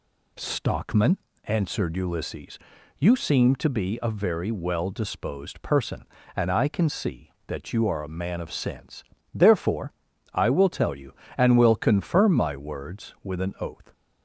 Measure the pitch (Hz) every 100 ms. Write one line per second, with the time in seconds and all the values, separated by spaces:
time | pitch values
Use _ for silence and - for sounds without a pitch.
0 | _ _ _ - - - - 82 - 104
1 | 117 196 _ _ - 110 98 - 87 87
2 | 90 85 76 76 71 - - - _ _
3 | 165 254 - 139 123 135 151 117 92 110
4 | 113 104 98 82 95 110 85 85 92 95
5 | 107 - 80 71 71 - - 147 - -
6 | - - - - 90 95 147 - 160 -
7 | 92 62 - _ - 80 - 117 110 80
8 | 76 82 87 87 85 - - 65 - -
9 | _ _ _ 104 202 214 - 82 131 _
10 | _ _ _ 92 101 151 190 - 107 73
11 | 69 - - - 127 120 120 110 - 101
12 | - 175 214 151 78 69 73 71 73 98
13 | - - 101 90 92 - 82 - - _
14 | _ _